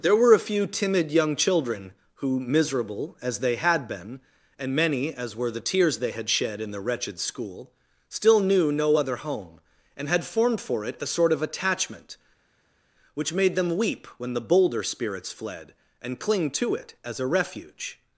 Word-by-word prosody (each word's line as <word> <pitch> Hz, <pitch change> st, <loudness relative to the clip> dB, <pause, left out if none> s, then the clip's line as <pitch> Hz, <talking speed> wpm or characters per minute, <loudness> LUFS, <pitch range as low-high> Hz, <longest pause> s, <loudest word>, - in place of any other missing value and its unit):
There -, -, +6 dB
were 235 Hz, +1 st, +9 dB
a 215 Hz, -, +8 dB
few 205 Hz, -1 st, -1 dB
timid 190 Hz, -7 st, 0 dB
young 155 Hz, -2 st, +3 dB
children, 120 Hz, -, +1 dB, 0.2 s
who, 130 Hz, -1 st, -1 dB
miserable 130 Hz, -5 st, -1 dB
as 125 Hz, -2 st, -3 dB
they 125 Hz, -1 st, +1 dB
had 165 Hz, -2 st, +2 dB
been, 110 Hz, +8 st, -10 dB, 0.4 s
and 135 Hz, -1 st, -4 dB
many 155 Hz, -1 st, +1 dB
as 120 Hz, -3 st, -7 dB
were 120 Hz, +1 st, -2 dB
the 115 Hz, 0 st, -7 dB
tears 175 Hz, -, +2 dB
they 125 Hz, -, -1 dB
had 115 Hz, -1 st, -8 dB
shed 110 Hz, -1 st, +1 dB
in 110 Hz, -1 st, -6 dB
the 100 Hz, -, -7 dB
wretched 105 Hz, -4 st, -4 dB
school, -, -, -6 dB, 0.4 s
still 220 Hz, 0 st, +5 dB
knew 190 Hz, -6 st, +3 dB
no 150 Hz, +1 st, +3 dB
other 135 Hz, -5 st, 0 dB
home, 100 Hz, -, -8 dB, 0.4 s
and 145 Hz, 0 st, -7 dB
had 175 Hz, 0 st, +2 dB
formed 230 Hz, -1 st, +1 dB
for 105 Hz, -, -4 dB
it -, -, -7 dB
a -, -, -3 dB
sort 170 Hz, -1 st, +3 dB
of 155 Hz, -1 st, +1 dB
attachment, 190 Hz, +3 st, -2 dB, 1.0 s
which 150 Hz, +2 st, -3 dB
made 190 Hz, -1 st, +2 dB
them 175 Hz, -2 st, +1 dB
weep 220 Hz, +2 st, -2 dB
when 125 Hz, 0 st, -7 dB
the 120 Hz, -1 st, -3 dB
bolder 180 Hz, +7 st, +4 dB
spirits 100 Hz, -7 st, -4 dB
fled, -, -, -11 dB, 0.3 s
and 125 Hz, +1 st, -7 dB
cling 195 Hz, -8 st, 0 dB
to 240 Hz, -, 0 dB
it -, -, -8 dB
as -, -, -7 dB
a -, -, -1 dB
refuge. 485 Hz, 0 st, -3 dB
150 Hz, 185 wpm, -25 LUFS, 120-185 Hz, 1.0 s, were